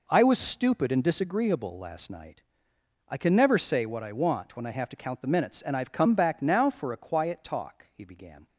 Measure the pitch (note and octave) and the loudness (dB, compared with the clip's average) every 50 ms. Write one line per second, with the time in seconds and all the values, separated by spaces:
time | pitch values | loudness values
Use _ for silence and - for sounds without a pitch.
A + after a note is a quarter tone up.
0 | _ _ D3 F#3+ A#3+ C4 A#3+ - - - - _ B3 B3+ B3+ - C#3+ A#2+ C3 C3 | _ _ 6 6 6 6 4 2 0 -6 -4 _ 0 0 2 0 0 0 2 2
1 | B2+ E3+ D#3+ - G3 F3 F3+ G#3+ A#3 A3 F#3 B2+ A2+ F2+ F2 F2+ F#2 E2+ E2 D#2 | 2 2 0 0 -4 -4 -2 -2 0 0 0 -2 -2 -8 -8 -10 -12 -12 -12 -12
2 | - - G2 E2+ D#2 D#2+ D2+ _ _ _ _ _ _ _ _ _ _ _ _ _ | -14 -14 -14 -14 -14 -18 -20 _ _ _ _ _ _ _ _ _ _ _ _ _
3 | _ _ - C#3 - E3+ F3+ A3 C4+ C4+ B3+ F#3 - - D#3 B2+ A2+ A2 A#2 A2+ | _ _ -10 -2 2 4 6 6 6 6 4 2 2 0 0 0 0 -2 -6 -8
4 | A2 G#2 G#2 A#2+ D#3+ F3 C#3+ G2 F2 _ - B2 A#2+ A#2+ A#2 C3 B2 - - - | -8 -8 -4 -2 0 0 0 -2 -6 _ -10 -8 -8 -6 -4 -6 -6 -6 -10 -10
5 | - C3 B2+ - - B2+ D#3+ F3+ C3+ - - - - D3+ C#3 C3 C3 - - - | -8 -8 -8 -6 -2 0 0 0 0 -2 -8 -10 -6 -4 -4 -4 -4 -6 0 2
6 | D#3+ A3+ A3+ G3 F3 E3 D3+ - D3 D3 F3 A3+ C4+ C#4+ - - - B2+ A2+ - | 2 4 4 4 2 0 0 -2 0 0 2 2 2 0 -2 -4 -6 -6 -6 -8
7 | - - E3 D#3 D#3+ E3+ F3 _ _ - D3+ B2 D#2+ - _ _ - _ _ - | -8 -4 -2 -2 -2 -2 -6 _ _ -8 -8 -8 -8 -10 _ _ -20 _ _ -20
8 | G2+ F2+ F#2 - F#2+ E2+ D2+ C#2+ B1 _ _ | -18 -18 -18 -20 -20 -20 -20 -20 -20 _ _